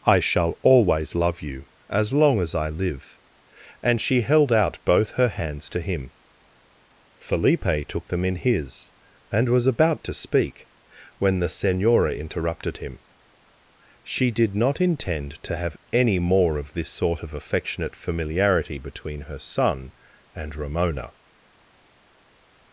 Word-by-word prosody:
I - - +6
shall 85 -1 +1
always 90 -14 +5
love 85 0 0
you 70 -2 -9 0.2
as 105 +3 0
long 145 -5 +5
as 85 -3 -2
I 75 0 -1
live;" 80 -3 -5 0.6
and 120 -1 +2
she 125 +2 +2
held 145 +1 +4
out 110 -2 +2
both 105 +4 +3
her 125 0 +3
hands 75 -8 -5
to 90 - -3
him. 85 -7 -5 1.1
Felipe 75 -1 0
took - - -6
them 90 0 -2
in 95 0 0
his, 90 - -1 0.4
and 115 +4 +2
was 125 +1 +3
about 155 +5 +3
to - - -4
speak, - - -1 0.5
when 95 -1 +2
the 85 -2 0
Senora 95 +6 +3
interrupted 80 +2 -5
him. - - -10 1.0
She 125 -1 +1
did 115 -3 +1
not 130 - +1
intend 85 - -2
to 85 - -4
have 85 -3 -5
any 120 -5 +3
more 90 -2 +2
of 75 0 -8
this 85 -2 -1
sort 85 -1 0
of 80 -2 -10
affectionate 75 - -3
familiarity 85 0 0
between 75 +2 -10
her 75 - -11
son 65 0 0 0.4
and 75 -1 -9
Ramona. 75 -2 -3
90 Hz, 140 wpm, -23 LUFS, 75-115 Hz, 1.1 s, I